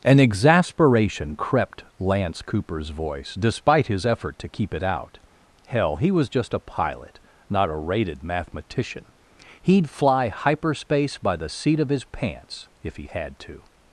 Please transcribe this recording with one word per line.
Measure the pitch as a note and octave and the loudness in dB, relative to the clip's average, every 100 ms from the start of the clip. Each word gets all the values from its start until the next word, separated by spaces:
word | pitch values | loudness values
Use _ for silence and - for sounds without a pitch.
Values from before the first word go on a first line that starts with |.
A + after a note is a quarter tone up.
An | B2+ C#3 | 8 8
exasperation | C3 G2 C#3 E3+ F3 - D#3 A#2 G#2+ - D2+ | 8 6 6 6 2 4 4 6 2 -2 -8
crept | D2+ - B2+ G2 - - _ | -6 0 0 0 -6 -20 _
Lance | F#2+ G2 F2+ - | 0 0 -2 -6
Cooper's | - G#2+ - D#2+ D#2 | -4 -4 -4 -8 -8
voice, | D#2 D#2 C#2+ - F#2+ | -8 -8 -8 -10 -2
despite | A2 - - D#3 - | -2 2 2 2 2
his | F#2+ | -2
effort | A#2 A2+ D#2 - | -2 -2 -4 -10
to | G2+ | -14
keep | - G2+ | -6 -4
it | D#2 | -2
out. | F#2 D#2 - - _ _ _ _ - | -4 -4 -8 -20 _ _ _ _ -6
Hell, | A#2+ E2+ D2+ | 0 0 0
he | - | 0
was | F#3 C3 | 0 0
just | B2+ - | -2 -4
a | G2+ | -6
pilot; | - - D#2 B1 - - _ _ _ | -6 -4 -4 -6 -16 -20 _ _ _
not | G2 F#2+ | 0 0
a | |
rated | D#2 D#2 G#2 F#2+ C#2+ | -2 -2 -2 -2 -6
mathematician. | D#2+ F2 D#2+ D#2 - - A2+ - - _ _ _ - - | -6 -6 -6 -12 -8 -6 -6 -10 -18 _ _ _ -20 -4
He'd | - G3 D#3 | 4 4 4
fly | - C#3 C3 A#2+ | 0 2 2 -2
hyperspace | - - D3+ E3 C#3+ - C#3+ C#3+ - | 0 0 0 -2 -4 -2 0 0 -2
by | G#2 | -2
the | E2+ D#2+ | -2 -6
seat | - D3+ D#3 | -2 0 0
of | C#3 | 0
his | C#3 | -2
pants, | - - A2+ - - - - _ | -4 -6 -6 -8 -16 -20 -20 _
if | D#2+ | -12
he | - C#2+ | -12 -10
had | F2 D2+ C#2 | -8 -10 -12
to. | - D#2+ _ _ _ | -18 -18 _ _ _